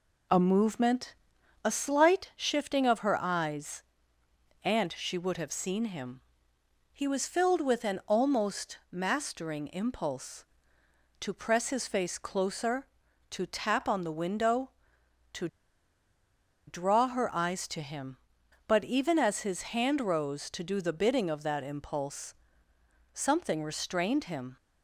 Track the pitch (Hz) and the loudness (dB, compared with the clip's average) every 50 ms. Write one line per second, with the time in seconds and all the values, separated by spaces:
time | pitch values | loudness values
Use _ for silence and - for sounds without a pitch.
0 | _ _ _ _ _ _ 185 180 180 185 190 196 214 220 208 - 240 240 247 247 | _ _ _ _ _ _ 4 6 6 6 6 6 4 4 2 2 2 2 2 0
1 | - - - _ _ _ _ _ _ _ _ _ - 220 214 - - - 285 285 | -4 -12 -18 _ _ _ _ _ _ _ _ _ -4 -2 -2 -2 -2 0 6 6
2 | 311 339 370 381 - - _ - - - - 294 277 - - 277 262 247 226 - | 8 8 6 4 0 -14 _ -6 -4 0 0 0 -2 0 0 2 4 4 4 4
3 | - 214 170 - - 180 180 170 160 151 151 147 147 - - - _ _ _ _ | 2 0 0 2 2 0 0 2 0 0 -2 -6 -8 -10 -14 -14 _ _ _ _
4 | _ _ _ _ _ _ _ _ _ _ _ _ - 175 214 226 202 165 - - | _ _ _ _ _ _ _ _ _ _ _ _ -2 0 2 2 0 0 -4 -6
5 | - - - 180 170 185 175 175 156 139 - - - 185 185 214 233 220 180 147 | -6 -4 -4 -2 -2 -2 -2 -2 -4 -6 -6 -6 -4 -2 -2 -2 -2 -4 -4 -6
6 | 127 123 123 127 _ _ _ _ _ _ _ _ _ _ _ _ _ _ _ - | -8 -8 -10 -14 _ _ _ _ _ _ _ _ _ _ _ _ _ _ _ -4
7 | 285 277 277 262 - - - 349 359 359 370 330 302 262 240 226 - 214 190 - | -2 -2 -2 -2 -4 -2 2 4 4 4 4 4 2 0 0 0 0 -4 -4 -4
8 | - - 214 226 262 285 277 233 208 202 - - - - - - _ _ - 175 | 0 2 4 4 6 4 4 2 2 0 -2 -6 -10 -12 -14 -20 _ _ -6 -4
9 | 185 185 233 294 285 - - - 170 160 151 147 147 - - 180 208 247 247 - | -2 0 0 -2 -4 -8 -10 -8 -6 -6 -4 -6 -6 -8 -6 -4 -4 -4 -4 -2
10 | 175 147 131 127 - - - - - _ _ _ _ _ _ _ _ _ _ _ | -4 -4 -4 -4 -10 -14 -16 -18 -20 _ _ _ _ _ _ _ _ _ _ _
11 | _ _ _ _ - 208 180 _ - - 226 233 - - 277 240 - - - 202 | _ _ _ _ -8 -8 -8 _ 0 2 2 2 2 -2 -4 -4 -4 -2 -2 -2
12 | 180 175 - - - - - 196 185 196 - - - 226 240 269 - _ _ _ | -2 -2 -4 -8 -12 -4 -2 0 0 0 -2 -2 -2 -2 -2 -4 -6 _ _ _
13 | _ _ _ _ _ _ - - 185 - - - - 214 208 180 - 262 214 190 | _ _ _ _ _ _ -6 -6 -6 -6 -6 -6 0 0 0 0 0 0 -2 -2
14 | 175 160 156 160 170 175 202 214 226 226 233 254 262 - _ _ _ _ _ _ | -2 -4 -4 -4 -4 -4 -2 2 2 2 2 2 -2 -6 _ _ _ _ _ _
15 | _ _ _ _ _ _ - - 185 165 _ _ _ _ _ _ _ _ _ _ | _ _ _ _ _ _ -10 -8 -8 -8 _ _ _ _ _ _ _ _ _ _
16 | _ _ _ _ _ _ _ _ _ _ _ _ _ - - 170 175 196 202 226 | _ _ _ _ _ _ _ _ _ _ _ _ _ -16 -12 -4 2 4 4 4
17 | 254 254 247 254 240 - - 170 170 175 185 185 - - - 165 151 135 156 143 | 4 2 2 0 -2 0 0 -2 -2 0 -2 -4 -6 -8 -8 -8 -8 -8 -8 -8
18 | 131 131 131 _ _ _ _ _ _ _ _ _ _ - 220 214 156 143 240 262 | -8 -10 -12 _ _ _ _ _ _ _ _ _ _ 2 2 2 2 2 -2 0
19 | 262 330 339 320 262 208 202 - - 208 180 - - - - 233 240 269 294 285 | 2 4 4 4 4 4 2 0 -4 -4 -4 -4 -8 -6 -2 0 2 2 2 2
20 | 247 196 170 156 147 143 143 143 - - - - 175 165 196 202 170 170 156 160 | 2 2 2 2 0 -2 -4 -6 -8 -10 -8 -8 -4 -2 -2 0 0 -2 0 2
21 | 190 226 262 269 202 165 151 147 151 156 147 147 131 139 147 147 - - - 147 | 2 2 2 2 0 0 -2 -2 -2 -2 -2 -2 -4 -6 -8 -8 -8 -4 -4 -4
22 | 139 143 - - - - - _ _ _ _ _ _ _ _ _ _ _ _ _ | -4 -4 -6 -10 -14 -14 -16 _ _ _ _ _ _ _ _ _ _ _ _ _
23 | _ _ _ - - - 294 339 - - 170 156 151 151 151 - - - - 175 | _ _ _ -4 0 2 2 2 2 -2 -2 -2 -2 -4 -6 -6 -6 -2 -2 0
24 | 175 202 262 302 - 175 175 135 123 127 127 _ _ _ _ _ | 0 2 0 0 -2 -2 -8 -6 -8 -10 -12 _ _ _ _ _